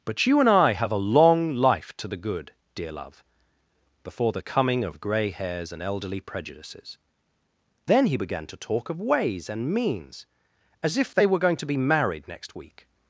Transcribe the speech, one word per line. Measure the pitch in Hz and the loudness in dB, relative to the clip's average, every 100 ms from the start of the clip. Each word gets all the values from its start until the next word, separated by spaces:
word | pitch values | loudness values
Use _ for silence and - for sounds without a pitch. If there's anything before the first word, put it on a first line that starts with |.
But | - - | -6 -2
you | 247 294 | 2 6
and | 254 | 6
I | 196 147 | 6 6
have | 95 113 | 2 0
a | 104 | 0
long | 98 131 165 165 165 | 4 6 6 6 0
life | 123 127 113 - - | 2 2 2 -4 -12
to | 101 | -10
the | 92 | -6
good, | 104 90 73 _ _ | -4 -6 -8 _ _
dear | - 82 | -10 -8
love, | 76 69 - _ _ _ _ _ _ _ _ | -8 -12 -16 _ _ _ _ _ _ _ _
before | - - 117 | -16 -2 -2
the | 95 | -2
coming | - - 127 123 | -2 0 2 0
of | 95 - | -2 -4
grey | 104 107 107 | -2 0 -2
hairs | 92 92 87 85 | -4 -6 -6 -8
and | 80 | -8
elderly | 92 101 92 98 | -6 -6 -6 -8
prejudices.' | - 95 78 73 - - - - _ _ _ _ _ _ _ _ - | -8 -10 -10 -16 -18 -18 -18 -20 _ _ _ _ _ _ _ _ 2
Then | 233 254 | 4 4
he | 123 | 0
began | 92 87 78 | -2 -6 -8
to | - | -14
talk | - 113 - | -4 -4 -4
of | 165 | -8
ways | 220 277 165 92 82 | 0 0 0 -4 -6
and | 107 127 | -6 -2
means, | 220 233 104 67 - - _ _ _ _ _ | -2 -2 -4 -8 -20 -20 _ _ _ _ _
as | 160 202 | -4 -2
if | 262 | 0
they | - 202 | 2 2
were | 185 | 4
going | 175 165 | 2 0
to | |
be | 143 143 | -2 -2
married | 131 156 117 80 73 | 2 2 2 -2 -10
next | 85 - | -14 -14
week. | - 76 - _ _ | -14 -16 -20 _ _